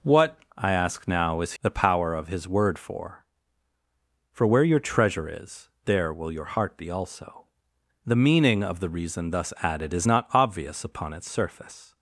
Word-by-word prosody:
What, 155 +2 +5 0.2
I 95 - 0
ask 90 -2 -1
now, 85 -3 0
is 85 - -4
the - - +1
power 85 -2 +2
of 80 -1 -6
his 90 0 -7
word 100 -3 +1
For: - - -12 1.1
For 120 - 0
where 120 +6 +6
your 155 -2 +4
treasure 100 - +1
is, - - -14 0.2
there 90 -6 +1
will 80 0 -8
your 80 -2 -9
heart - - -3
be 85 +1 -11
also? 95 +1 -9 0.6
The 120 - +1
meaning 130 -5 +5
of 85 -2 -6
the 95 - -3
reason 85 0 -6
thus - - -3
added 80 +1 -3
is 90 +5 +1
not 115 0 +3
obvious 105 - +2
upon - - -9
its - - -11
surface. - - -7
90 Hz, 175 wpm, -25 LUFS, 85-115 Hz, 1.1 s, where